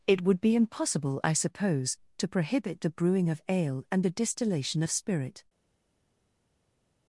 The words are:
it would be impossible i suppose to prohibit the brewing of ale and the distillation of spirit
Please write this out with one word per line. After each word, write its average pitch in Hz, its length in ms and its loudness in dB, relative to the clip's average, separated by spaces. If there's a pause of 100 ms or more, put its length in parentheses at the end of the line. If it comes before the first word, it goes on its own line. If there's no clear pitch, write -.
it 190 160 4
would 185 180 4
be 226 140 4
impossible 175 680 0
i 160 80 0
suppose 156 640 -2 (220)
to 202 100 -2
prohibit 185 500 -2
the 170 100 -2
brewing 175 400 2
of 160 200 -4
ale 147 420 0
and 190 140 2
the 185 80 2
distillation 185 720 -2
of 165 80 -2
spirit - 540 -4 (1700)